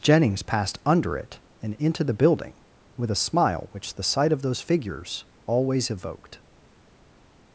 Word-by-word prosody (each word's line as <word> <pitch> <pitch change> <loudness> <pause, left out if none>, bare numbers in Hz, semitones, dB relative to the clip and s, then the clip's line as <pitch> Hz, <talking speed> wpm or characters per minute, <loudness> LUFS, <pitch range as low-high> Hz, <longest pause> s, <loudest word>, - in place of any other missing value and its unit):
Jennings 150 -10 +5
passed 105 -3 -2
under - - +3
it - - -10 0.2
and 105 -1 -6
into 160 +6 0
the 130 -6 0
building 105 - +3 0.4
with 120 -2 -2
a - - -1
smile 90 - +2
which 100 -1 -9
the 95 - -9
sight 140 +10 +3
of 150 -4 +1
those 130 -2 -2
figures 165 - -3 0.2
always 130 +1 +1
evoked. 95 -5 -10
120 Hz, 150 wpm, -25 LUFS, 105-145 Hz, 0.4 s, Jennings